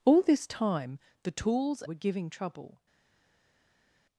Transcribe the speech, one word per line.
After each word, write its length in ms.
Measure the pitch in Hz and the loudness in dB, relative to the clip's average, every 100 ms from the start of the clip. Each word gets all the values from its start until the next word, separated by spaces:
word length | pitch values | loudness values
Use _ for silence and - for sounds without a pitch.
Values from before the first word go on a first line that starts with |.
All 180 | - 330 | 8 6
this 240 | 370 294 - | 6 2 0
time, 500 | - 214 160 127 135 _ _ | -4 -2 -2 -6 -12 _ _
the 80 | 185 | -8
tools 540 | - 220 240 277 285 | -4 -2 0 -2 -6
were 120 | - | -8
giving 360 | 160 202 190 165 | -4 -4 -4 -8
trouble. 500 | - 185 147 - - _ _ _ _ _ _ _ _ _ _ _ _ _ | -8 -10 -10 -20 -20 _ _ _ _ _ _ _ _ _ _ _ _ _